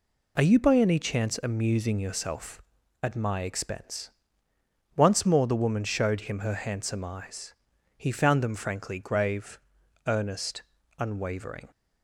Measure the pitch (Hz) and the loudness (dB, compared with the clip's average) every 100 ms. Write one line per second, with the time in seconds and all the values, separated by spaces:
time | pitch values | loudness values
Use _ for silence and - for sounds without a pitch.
0 | _ _ _ - 156 240 277 262 214 165 | _ _ _ 2 6 6 6 6 4 2
1 | - 123 110 - 123 113 113 113 113 104 | 0 -2 -2 -2 -4 0 2 2 2 -2
2 | 95 - 92 78 - - - _ _ _ | -2 -4 -6 -8 -10 -18 -20 _ _ _
3 | 123 113 107 95 92 - - 101 - - | -6 -2 -2 0 -4 -6 -8 -10 -10 -12
4 | - _ _ _ _ _ _ _ _ - | -12 _ _ _ _ _ _ _ _ 4
5 | 160 208 185 160 123 117 117 107 101 - | 6 6 4 4 4 2 2 0 -2 0
6 | 110 107 - 101 107 101 - 101 - 101 | 0 0 -4 -4 -4 -4 -4 -6 -6 -6
7 | 92 92 - - - _ _ _ _ _ | -8 -10 -14 -16 -16 _ _ _ _ _
8 | 139 - 147 143 120 107 - 98 - 95 | -6 2 4 4 0 -4 -6 -6 -8 -10
9 | - 104 101 101 - - _ _ _ _ | -2 0 2 -2 -8 -20 _ _ _ _
10 | - 110 101 95 - - _ _ _ - | -2 -2 -2 -6 -8 -10 _ _ _ -8
11 | 113 101 92 92 - 50 - _ _ _ | -6 -4 -6 -6 -8 -12 -16 _ _ _